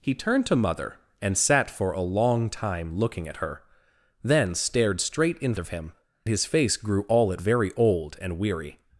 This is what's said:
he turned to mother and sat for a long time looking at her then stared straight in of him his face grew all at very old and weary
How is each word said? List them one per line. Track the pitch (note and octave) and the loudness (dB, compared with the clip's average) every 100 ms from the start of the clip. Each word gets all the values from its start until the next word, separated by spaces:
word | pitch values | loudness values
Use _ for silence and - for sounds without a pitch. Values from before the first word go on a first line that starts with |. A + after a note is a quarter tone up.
he | - | -2
turned | - - C4 B3 | -2 0 0 2
to | |
mother | D3 F#2+ D#2+ A1+ - _ _ | 2 2 0 -6 -12 _ _
and | G2 F#2+ | -2 0
sat | - C#3+ A#2 | 4 4 2
for | - F#2+ | -2 -2
a | E2+ | 0
long | F2+ G2 A#2+ A#2+ A2+ | -2 2 2 2 0
time | - G#2+ F2 E2 E2+ | -4 -4 -4 -4 -2
looking | A2+ - D#2 | -2 -2 -10
at | - | -6
her | D2+ C#2+ _ _ _ _ _ _ | -6 -6 _ _ _ _ _ _
then | A#2 D3+ G2 | 2 2 2
stared | E2+ - A#2+ A2 F2+ | -2 -2 2 2 0
straight | - - E3 E3 | -4 0 -2 0
in | C3+ G#2 | -2 -2
of | D#2+ | -6
him | E2+ D#2+ - _ _ A2+ | -8 -10 -16 _ _ -2
his | G#2 - | -2 0
face | D#3+ B2 - | 2 2 0
grew | G#2 G2 G2+ | 0 -2 2
all | A#2 A2 | 2 2
at | - | 0
very | G2 A#2+ F#2+ | 0 2 0
old | - A2+ F2 D2+ - | 2 2 2 -4 -8
and | F#2 E2+ | -8 -2
weary | G#2 E2+ D2+ - _ | -2 -2 -8 -16 _